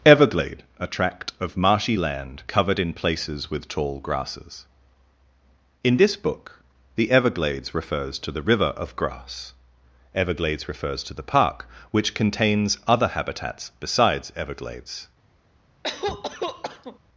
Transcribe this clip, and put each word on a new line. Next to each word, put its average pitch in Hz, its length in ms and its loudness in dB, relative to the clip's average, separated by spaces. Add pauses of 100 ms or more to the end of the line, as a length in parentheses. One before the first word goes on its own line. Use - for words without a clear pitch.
EVERGLADE: 107 600 6 (160)
A 87 80 -6
tract - 520 -4
of 90 160 -6
marshy 104 400 2
land 71 540 -4
covered 95 320 2
in 85 140 -2
places 78 560 -4
with 73 180 -6
tall 71 320 -4
grasses. 69 640 -8 (1200)
(In 127 140 6
this 208 180 6
book, - 440 -6 (360)
"the 113 160 2
everglades" 85 600 2
refers 71 460 -4
to - 120 -8
the 76 100 -6
river 95 360 2
of - 180 -8
grass; - 580 -8 (600)
"Everglades" 85 560 -2
refers 71 340 -6
to - 100 -12
the 71 160 -12
park, - 380 0 (240)
which 107 220 0
contains 104 640 0 (100)
other 117 200 4
habitats - 680 -8
besides 78 600 0
everglades.) 64 720 -10 (2000)